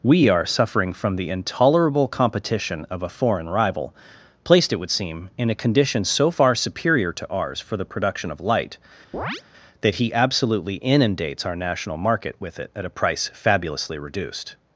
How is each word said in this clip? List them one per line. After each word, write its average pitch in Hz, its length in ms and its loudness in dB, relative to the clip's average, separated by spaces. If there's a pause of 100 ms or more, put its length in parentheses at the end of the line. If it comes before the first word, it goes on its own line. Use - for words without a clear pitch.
We 143 260 8
are 85 180 4
suffering 98 460 0
from 101 220 -2
the 90 140 -2
intolerable 139 760 2
competition 104 840 -2
of 92 140 -6
a 87 60 -6
foreign 95 380 0
rival, 95 460 0 (500)
placed, 175 300 4
it 104 40 0
would 87 120 -8
seem, 87 480 -6
in 120 140 0
a 107 40 0
condition 120 500 2
so 151 260 0
far 131 260 4
superior 113 560 0
to - 180 -10
ours 80 300 -6
for - 160 -8
the 95 100 -6
production 95 460 -4
of 76 80 -10
light, 110 380 -2 (1040)
that 107 140 2
he 117 160 0
absolutely 113 640 0
inundates 104 680 0
our 90 100 -4
national 87 440 -4
market 104 420 0
with 87 180 -10
it - 180 -10
at 98 80 -6
a 90 60 -8
price - 420 -2
fabulously 85 680 0
reduced. 73 560 -8 (220)